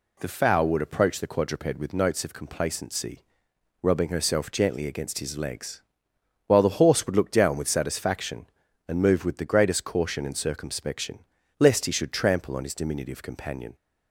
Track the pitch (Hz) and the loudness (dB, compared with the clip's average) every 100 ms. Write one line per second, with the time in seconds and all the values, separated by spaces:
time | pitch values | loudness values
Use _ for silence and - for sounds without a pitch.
0 | _ _ - - 131 87 80 80 73 - | _ _ -10 0 2 4 2 0 -2 2
1 | 98 - - - 78 - 78 67 71 92 | 2 2 -6 -4 -4 -4 -6 -6 -6 0
2 | 92 - - - 76 - 85 - - - | 0 -2 -10 -12 -16 -4 -4 -4 -8 -8
3 | - - _ _ _ _ _ _ 90 82 | -8 -12 _ _ _ _ _ _ 0 2
4 | 85 85 - 80 - - 98 64 73 67 | 0 -2 -2 -2 -4 0 0 0 -6 -6
5 | 71 - 69 73 73 60 - - _ _ | -8 -8 -8 -6 -8 -8 -12 -16 _ _
6 | _ _ _ _ _ 101 98 - 165 147 | _ _ _ _ _ 6 6 6 6 6
7 | - 98 - 113 92 71 71 80 - - | 2 0 2 4 4 2 -2 -2 -2 -4
8 | - 95 - 58 - _ _ _ - 87 | -4 -4 -6 -12 -16 _ _ _ -6 2
9 | 98 90 90 - 82 107 101 87 - 90 | 4 4 0 -4 2 4 4 0 -2 -2
10 | 82 - 69 69 78 73 67 - 76 69 | -2 -4 -6 -4 -4 -6 -8 -8 -8 -8
11 | - - _ _ _ _ 143 127 - - | -10 -12 _ _ _ _ 4 6 -2 -4
12 | 73 - 104 92 - 67 67 - 80 73 | -4 0 0 0 -2 -8 -8 -6 -4 -4
13 | 65 - - 62 76 65 60 - _ _ | -6 -10 -12 -10 -10 -10 -12 -16 _ _
14 | _ | _